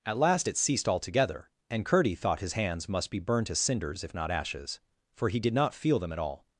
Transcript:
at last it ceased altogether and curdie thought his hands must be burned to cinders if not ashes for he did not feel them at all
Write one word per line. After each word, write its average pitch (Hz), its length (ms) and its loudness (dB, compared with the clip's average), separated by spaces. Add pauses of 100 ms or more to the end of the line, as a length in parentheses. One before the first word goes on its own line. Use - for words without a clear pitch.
at 110 120 -2
last 165 320 4
it 95 100 -2
ceased - 300 0
altogether 98 600 0 (200)
and 110 160 -2
curdie 151 300 4
thought 85 260 0
his 92 140 -4
hands 90 340 -2
must 92 220 -2
be 101 100 -4
burned 117 280 0
to 82 100 -4
cinders 92 480 -2
if - 100 -10
not 82 160 -4
ashes 73 500 -4 (340)
for 117 140 -2
he 107 120 0
did 113 140 0
not 139 200 2
feel 151 240 2
them 87 140 -4
at 80 60 -4
all 73 280 -6 (140)